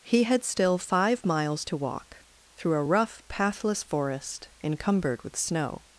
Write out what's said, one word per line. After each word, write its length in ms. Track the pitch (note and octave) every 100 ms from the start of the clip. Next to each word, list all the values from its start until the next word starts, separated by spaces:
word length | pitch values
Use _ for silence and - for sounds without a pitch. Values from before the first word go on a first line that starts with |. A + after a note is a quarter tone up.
He 220 | - A#3
had 200 | A#3 B3+
still 340 | - - F#3 F3+
five 480 | - F#3 G3+ A#3+
miles 380 | F3+ D#3+ D3+ D3+
to 120 | - D3+
walk, 400 | C3+ - - - - - _ -
through 160 | F3
a 100 | D3+
rough, 400 | C#3+ F#3+ A3+ - -
pathless 560 | - G3+ - G#3+ G#3
forest, 640 | - D3+ C#3 C3+ - - - -
encumbered 580 | D3+ D3+ - G3 D3+ A#2+
with 140 | - -
snow. 480 | - E3 C3 - -